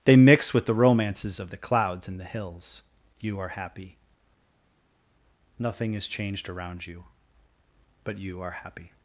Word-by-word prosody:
They 135 - +10
mix 135 +3 +9
with 120 - +2
the 115 - +1
romances 110 -5 +2
of 95 - -10
the - - -13
clouds 90 0 -1
and 95 -1 -10
the 95 - -13
hills. 90 -3 -10 0.4
You 105 -2 -6
are 95 -1 -7
happy. 90 0 -12 1.6
Nothing 115 -1 -4
is 100 -2 -5
changed 100 -2 -6
around 90 -1 -10
you, 85 0 -17 1.0
but 105 -2 -9
you 95 -1 -11
are 90 -1 -9
happy. - - -17
95 Hz, 155 wpm, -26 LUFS, 90-110 Hz, 1.6 s, They